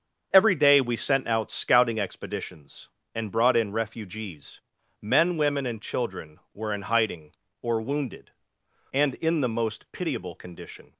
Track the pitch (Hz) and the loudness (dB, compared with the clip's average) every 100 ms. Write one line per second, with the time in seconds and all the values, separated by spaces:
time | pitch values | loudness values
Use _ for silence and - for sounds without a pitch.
0 | _ _ _ 190 208 160 143 143 123 117 | _ _ _ 6 6 4 6 6 4 -2
1 | - 135 117 113 107 - - 123 120 110 | 0 0 2 -2 -2 -8 4 4 4 0
2 | 98 - 98 98 - 80 71 - - _ | -4 -6 -6 -6 -6 -14 -18 -20 -20 _
3 | _ 113 110 110 120 120 104 107 107 117 | _ -6 -2 4 4 4 2 -2 -4 -6
4 | 98 110 107 78 - - _ _ _ _ | -8 -8 -8 -10 -16 -20 _ _ _ _
5 | 104 131 175 170 147 143 131 113 - 131 | 0 2 2 0 0 0 -4 -6 -4 -2
6 | 120 92 78 76 _ 101 107 104 92 117 | -2 -4 -10 -16 _ -8 -4 -4 0 0
7 | 110 85 76 _ _ _ 120 113 113 147 | 0 -4 -14 _ _ _ -2 -2 0 -2
8 | 131 73 - _ _ _ _ _ _ 135 | -4 -8 -18 _ _ _ _ _ _ 0
9 | 147 123 160 165 127 113 113 - - - | 0 0 0 0 0 0 -2 -4 -16 -6
10 | 170 120 90 82 92 87 82 - 69 | -4 -4 -6 -10 -12 -10 -12 -14 -18